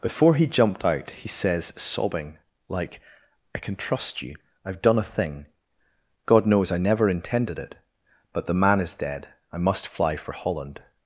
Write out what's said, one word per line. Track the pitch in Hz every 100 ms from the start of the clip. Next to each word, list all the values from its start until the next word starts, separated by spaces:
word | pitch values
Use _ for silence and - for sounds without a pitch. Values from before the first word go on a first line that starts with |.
Before | - - 160
he | 151 160
jumped | - 110 95
out, | 90 73 -
he | - -
says, | - 98 87 -
sobbing | - - - 104 85 76 78 _ _ _
like, | 92 85 - - _ _ _ _
'I | -
can | -
trust | 98 - 127 - -
you. | 67 73 _ _
I've | 98 92
done | 113 113
a |
thing | 101 - 85 73 73 _ _ _ _ _ _ _
God | - 113
knows | 104 104 95
I | 87
never | 92 110 104
intended | 87 - 120 107 73
it | 67 - _ _ _ _ _
but | 87
the | -
man | 90 98 101
is | 85
dead. | - 71 71 - _ _
I | 85
must | 90 101 -
fly | - 80
for | 78 -
Holland." | - - 80 71 - _ _